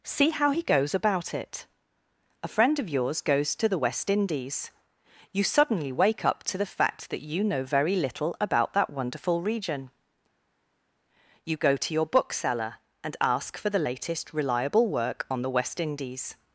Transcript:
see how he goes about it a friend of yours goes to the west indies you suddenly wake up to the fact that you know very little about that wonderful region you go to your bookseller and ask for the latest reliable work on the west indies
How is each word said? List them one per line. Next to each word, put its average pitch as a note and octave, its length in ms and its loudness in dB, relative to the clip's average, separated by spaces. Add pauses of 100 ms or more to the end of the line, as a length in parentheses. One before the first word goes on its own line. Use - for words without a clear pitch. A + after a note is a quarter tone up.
see - 280 2
how D4 180 0
he D4+ 140 0
goes C#3+ 320 2
about F#3+ 380 0
it - 340 -8 (760)
a - 60 -6
friend C#4+ 320 4
of G#3+ 100 -4
yours C#3 320 0
goes C#3+ 340 2
to A3 140 0
the F#3 80 2
west - 320 0
indies F3 640 0 (600)
you G3 120 0
suddenly G3 480 2
wake F3+ 340 2
up - 200 0
to - 120 -4
the F#3+ 140 -2
fact - 400 -2
that - 120 -6
you D#3 220 -2
know D3+ 200 0
very C#3+ 320 2
little D#3 440 -2
about C#3 340 2
that G3 160 2
wonderful D3 520 -2
region F3 480 -4 (1500)
you D#3+ 120 -2
go C#3 200 4
to - 180 -4
your D#3 120 2
bookseller A#2+ 720 0 (260)
and D#3 180 -6
ask C3 380 0
for G#3 120 -2
the F#3 160 0
latest C3 500 -6
reliable C#3+ 540 2
work B2+ 420 -2
on B2 120 -2
the B2+ 120 -2
west B2+ 260 -2
indies C#3 560 -6 (180)